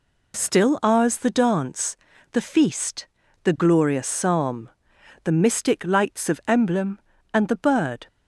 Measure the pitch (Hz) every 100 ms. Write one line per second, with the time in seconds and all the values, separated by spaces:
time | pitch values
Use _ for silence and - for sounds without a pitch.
0 | _ _ _ - - 180 226 294 214 226
1 | 233 - 247 247 240 190 135 - - -
2 | _ _ _ 240 - 320 254 - - -
3 | - _ _ _ 196 156 170 170 151 139
4 | - - 190 175 135 120 117 _ _ _
5 | - - - 160 220 - - - 170 196
6 | 208 - - 156 - 240 208 185 196 196
7 | _ _ _ 220 208 226 294 262 143 120
8 | - _